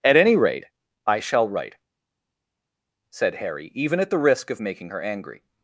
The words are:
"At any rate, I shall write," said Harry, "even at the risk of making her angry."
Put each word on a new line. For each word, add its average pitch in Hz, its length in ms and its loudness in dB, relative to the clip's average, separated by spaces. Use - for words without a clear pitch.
"At 139 140 6
any 214 180 6
rate, 87 300 0
I 107 140 2
shall 117 280 0
write," 90 280 -6
said - 260 -2
Harry, 78 380 -10
"even 147 240 -2
at 190 120 -2
the 185 80 -2
risk 143 320 2
of 123 100 -8
making 92 320 -8
her 87 140 -8
angry." 101 400 -10